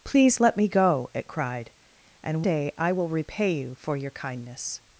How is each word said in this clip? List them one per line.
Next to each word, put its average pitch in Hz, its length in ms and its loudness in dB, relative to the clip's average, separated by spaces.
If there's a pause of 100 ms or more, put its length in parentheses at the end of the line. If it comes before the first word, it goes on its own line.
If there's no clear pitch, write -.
"Please 262 360 4
let 233 180 4
me 208 100 2
go," 175 460 2
it - 140 -6
cried, 123 420 -6 (540)
"and 160 200 -2
day 151 340 0
I 170 160 -2
will 180 160 0
repay 160 440 -2
you 127 240 -4
for 143 240 -6
your 139 140 -6
kindness." 123 680 -10 (200)